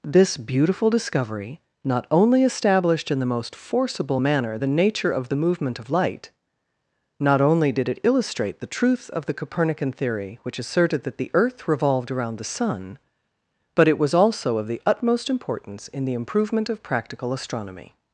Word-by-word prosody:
This 185 +5 +5
beautiful 150 - +1
discovery 130 - -2 0.2
not 125 -3 -1
only 225 +11 +6
established 190 -11 +2
in 140 - +1
the 130 - -1
most 120 -1 -3
forcible 245 - -2
manner 130 -5 0
the 135 +5 -3
nature 180 +6 +2
of 130 -1 -3
the 140 - -2
movement 150 -4 -1
of 115 - -15
light; - - -1 0.9
not 140 -1 +4
only 150 0 +4
did 130 -2 -1
it 125 - -4
illustrate 245 0 0
the - - -9
truth 245 0 0
of 165 -4 -6
the 150 - -1
Copernican 155 -2 -2
theory 115 -5 -5
which 125 0 -8
asserted 155 +4 +1
that 135 - -7
the 130 - -5
earth 250 -6 +1
revolved 140 -5 +1
around 115 -4 -4
the 110 - -10
sun, 100 - -4 0.8
but 165 - +8
it 155 -1 +4
was 150 0 +1
also 180 - +3
of 110 0 -3
the 115 0 -6
utmost 235 +4 +1
importance 100 - -5
in 135 -1 -6
the 130 - -2
improvement 215 - -1
of 220 -1 -5
practical 125 0 -4
astronomy. 100 -9 -8
145 Hz, 170 wpm, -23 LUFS, 125-190 Hz, 0.9 s, but